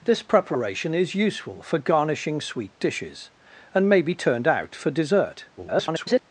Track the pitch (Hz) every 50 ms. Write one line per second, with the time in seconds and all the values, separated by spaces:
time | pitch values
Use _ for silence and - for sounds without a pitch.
0 | _ - 226 - - - - 196 - - 156 127 117 101 95 - - 165 160 175
1 | 185 160 - 190 214 202 - - - 107 95 - - - - 160 135 - 165 151
2 | 151 156 139 - - 160 151 151 - - - 131 107 92 _ _ - 160 - -
3 | 92 78 69 - - - _ _ _ - - - - - - 190 196 202 208 185
4 | 151 151 180 - - 160 123 120 120 160 143 104 80 - - - - 165 143 160
5 | 160 139 196 196 127 82 - - - - _ - 90 - - 185 - - 165 -
6 | - - 247 254 _ _